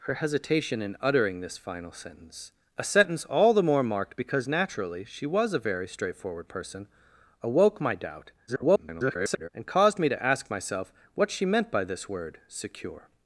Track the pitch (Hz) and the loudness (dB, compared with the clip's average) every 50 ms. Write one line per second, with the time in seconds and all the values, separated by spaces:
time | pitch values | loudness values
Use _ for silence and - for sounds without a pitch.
0 | - - 135 - 160 151 151 135 - - 156 160 143 - 131 113 104 98 98 - | -4 -4 -4 -2 -2 -2 -2 -2 0 2 0 0 0 -2 -4 -4 -4 -6 -6 -2
1 | - 135 139 135 110 98 92 90 90 85 - - - - 90 87 87 85 - - | 0 2 4 4 4 2 0 -4 -8 -10 -10 -10 -10 -10 -8 -8 -10 -12 -14 -14
2 | - 85 82 80 82 82 - - - - _ _ _ _ _ - - - - 196 | -16 -16 -16 -16 -20 -18 -16 -16 -18 -18 _ _ _ _ _ -8 -6 2 6 4
3 | 202 170 170 156 - - 127 151 202 233 226 208 180 160 147 139 127 113 104 98 | 6 6 2 -6 -4 0 4 6 6 8 8 6 6 6 4 4 4 2 0 -2
4 | 98 - - - 123 - - 139 120 131 147 170 190 - - - 98 87 87 90 | -2 -4 -4 -6 -4 -2 -2 -2 0 0 0 0 -2 -2 -2 -6 -4 -4 -6 -8
5 | 98 - - - 139 147 165 208 233 226 185 131 - 110 95 90 95 92 - - | -10 -12 -10 -8 -6 0 0 0 0 2 -2 -2 0 0 -2 -2 -4 -8 -6 -6
6 | 104 92 82 - - 95 85 85 85 _ - 95 85 - - 95 101 - _ _ | -4 -6 -6 -6 -8 -8 -8 -8 -12 _ -8 -10 -8 -8 -12 -12 -14 -14 _ _
7 | _ _ _ _ _ _ _ _ - 120 120 160 196 214 208 - 156 123 104 87 | _ _ _ _ _ _ _ _ -6 0 4 6 6 6 4 2 -2 -2 -2 -2
8 | - 82 76 78 - - _ _ _ - 120 - 120 156 185 - - - 82 82 | -6 -10 -10 -12 -18 -20 _ _ _ -8 -6 0 4 4 4 4 2 -8 -6 -4
9 | - 131 - 180 - - - - - 85 _ 113 113 - - 180 202 214 202 - | -4 -2 -2 -2 -2 -2 -2 -4 -6 -12 _ -12 -12 0 2 4 4 4 4 4
10 | 165 139 120 - - 127 135 - - - 107 98 - - 104 95 98 - _ _ | 0 0 0 0 2 0 0 0 0 -6 -6 -6 -4 -4 -6 -6 -6 -8 _ _
11 | _ _ _ - 202 202 - - 196 185 202 233 214 220 - 104 95 90 95 - | _ _ _ 0 0 0 0 -2 0 2 2 0 0 0 0 -2 0 0 -4 -8
12 | - - 101 90 85 80 - - _ _ - - - 101 - - - 90 76 - | -6 -8 -8 -6 -6 -8 -12 -14 _ _ -12 -10 -10 -10 -10 -10 -10 -10 -10 -12
13 | - _ _ _ _ | -18 _ _ _ _